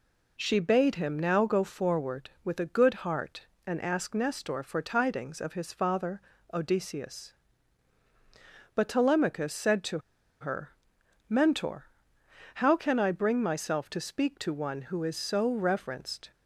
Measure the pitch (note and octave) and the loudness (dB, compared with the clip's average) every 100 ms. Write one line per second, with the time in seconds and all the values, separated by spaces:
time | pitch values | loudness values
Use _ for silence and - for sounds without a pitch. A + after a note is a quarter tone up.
0 | _ _ _ - - G#3 E3+ A#3 C#4 E3+ | _ _ _ -8 0 2 4 4 4 2
1 | D3 D3 E3+ F#3+ A3 G3+ G3 - F3+ E3 | -4 -2 2 2 4 2 0 -2 0 2
2 | C3+ C3 - _ F#3 E3+ E3+ A3+ B3+ A#3+ | 0 -6 -10 _ -6 -4 -2 4 4 4
3 | F3+ D#3 - - _ _ - E3+ F3 F3+ | -4 -4 -6 -12 _ _ -6 -4 -2 -4
4 | - G#3+ B3+ - - C3+ C3+ D#3+ - A#3 | -2 -2 -2 -4 -6 -6 -4 -6 -2 0
5 | B3+ B2 B2+ D#3 D#3+ F3+ E3 - F3+ F#3 | 0 -2 -8 -8 -6 -6 -10 -2 -2 0
6 | F3 G3+ _ _ _ F3 D#3 F#3 - D3 | -2 -8 _ _ _ -6 0 0 0 -10
7 | - - - _ _ _ _ _ _ _ | -10 -14 -18 _ _ _ _ _ _ _
8 | _ _ _ - - - - - G#3+ B3+ | _ _ _ -20 -20 -20 -4 0 2 4
9 | B3 D#4+ A3 - D3+ - G#3+ G#3+ - E3 | 6 6 4 0 -6 0 2 2 0 -6
10 | - _ _ _ C#3 - D3+ _ _ _ | -6 _ _ _ -6 -6 -8 _ _ _
11 | _ _ _ A3+ D#4+ - - - - _ | _ _ _ 2 4 2 -4 -8 -16 _
12 | _ _ _ - - - B3+ E4 C#4+ B3+ | _ _ _ -20 -18 0 2 2 2 2
13 | G3 F#3 G#3 A#3+ G3+ D#3 - D#3 - F3 | 2 2 0 2 0 -2 -2 -2 -2 -8
14 | - - C#4 _ - D3 C#3+ C#3 C3 F3+ | -6 -2 -2 _ -6 -2 -4 -6 -6 -4
15 | D#3+ D#3+ - G3+ A#3 A#3+ F3+ G3 - C3 | -4 -4 -2 0 2 2 2 0 -2 -8
16 | - - - _ | -8 -12 -14 _